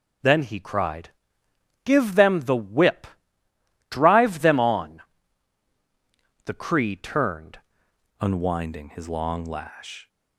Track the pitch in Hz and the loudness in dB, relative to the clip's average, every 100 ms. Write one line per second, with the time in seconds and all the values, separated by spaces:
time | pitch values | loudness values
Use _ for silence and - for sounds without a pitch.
0 | _ _ 131 156 120 104 - 104 87 78 | _ _ 4 4 2 -12 -8 -6 -6 -8
1 | - _ _ _ _ _ _ _ - 277 | -18 _ _ _ _ _ _ _ 0 2
2 | 226 185 196 185 127 127 98 113 170 - | 2 4 4 2 -2 -4 -2 2 2 2
3 | - _ _ _ _ _ _ _ _ 127 | -20 _ _ _ _ _ _ _ _ 2
4 | 160 214 240 165 160 143 117 104 80 80 | 4 6 2 2 2 4 2 -2 -6 -18
5 | - _ _ _ _ _ _ _ _ _ | -20 _ _ _ _ _ _ _ _ _
6 | _ _ _ _ - - - 165 110 95 | _ _ _ _ -12 -10 -2 -2 -2 -6
7 | - 156 117 80 80 - _ _ _ _ | -6 -2 -2 -4 -16 -20 _ _ _ _
8 | _ _ 104 90 90 85 82 78 73 - | _ _ -2 -2 -2 -2 -6 -10 -14 -14
9 | 82 80 80 85 82 76 - - - - | -8 -6 -4 -6 -8 -10 -12 -20 -18 -18
10 | - _ _ | -20 _ _